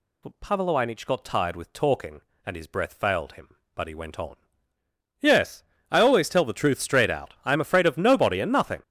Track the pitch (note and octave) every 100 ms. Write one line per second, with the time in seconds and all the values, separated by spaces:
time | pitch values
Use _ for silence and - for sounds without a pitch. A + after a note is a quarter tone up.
0 | _ _ C#3+ _ - G3+ F3+ D3 A#2+ A2
1 | - C3 - A2 F2 E2+ E2 - D3 B2+
2 | D#2+ D2+ _ _ - E2+ D#2 G2 E2 -
3 | G#2 F#2 C#2+ - - _ _ - E2 D#2
4 | D#2+ - D#2+ - _ _ _ _ _ _
5 | _ _ D4 G3+ F2 - _ _ _ D#3+
6 | A#3+ A#3+ D3 F3+ C3 - D3 B2+ - C3
7 | G2+ D2+ C#2+ _ B2 D3 C#3+ F3+ E3+ D3+
8 | G#3+ C4 A2 F#2 C#3+ C4+ - F2+ _